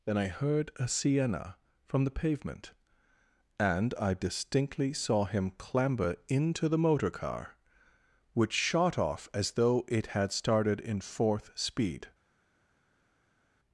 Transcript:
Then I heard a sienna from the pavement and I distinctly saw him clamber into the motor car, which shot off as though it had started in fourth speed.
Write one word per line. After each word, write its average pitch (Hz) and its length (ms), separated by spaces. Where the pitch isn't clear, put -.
Then 104 120
I 101 100
heard 147 500
a 127 100
sienna 131 680
from 135 200
the 135 60
pavement - 640
and 101 400
I 98 160
distinctly 135 760
saw 107 340
him 95 260
clamber 123 640
into 160 400
the 160 120
motor 151 320
car, 62 460
which 113 200
shot - 440
off 78 380
as 101 160
though 120 360
it 110 200
had 98 240
started 107 500
in 104 200
fourth 107 560
speed. - 520